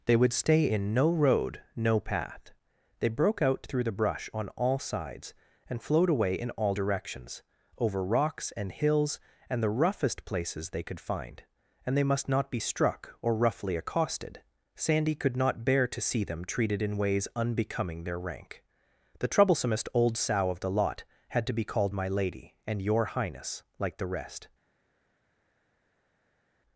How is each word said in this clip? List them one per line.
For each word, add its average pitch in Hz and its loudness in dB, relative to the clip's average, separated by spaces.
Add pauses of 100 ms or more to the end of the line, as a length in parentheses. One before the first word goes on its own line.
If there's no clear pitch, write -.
They 120 6
would 117 6
stay 160 4
in 104 0
no 139 4
road, 123 2 (140)
no 113 4
path; - -6 (500)
they 120 2
broke 147 0
out 135 0
through 127 -2
the 117 0
brush 98 -2
on 107 -4
all 127 -2
sides, - -8 (340)
and 117 -6
flowed 170 4
away 110 2
in 117 -2
all 101 0
directions, - -4 (340)
over 98 0
rocks, 120 -2
and 98 -4
hills, 151 0 (300)
and 120 -2
the 110 2
roughest 135 0
places 85 -4
they 85 -4
could - -8
find. 73 -6 (420)
And 131 0
they 143 2
must 139 0
not 135 0
be 117 -4
struck, - -2
or 117 2
roughly 110 2
accosted; - -4 (320)
Sandy 156 2
could 135 0
not 127 0
bear 131 4
to - -6
see - 0
them 87 -4
treated 104 0
in 104 -2
ways 101 2
unbecoming 110 -2
their 87 -4
rank. - -8 (540)
The 123 -2
troublesomest 160 4
old 120 4
sow 98 0
of 90 -4
the 95 -4
lot 95 0 (240)
had 117 -2
to 110 -2
be 110 -2
called 101 0
my 95 -2
Lady, 95 -2 (100)
and 104 -2
your 107 2
Highness, - -6 (160)
like 98 -4
the 95 -4
rest. - -8 (2250)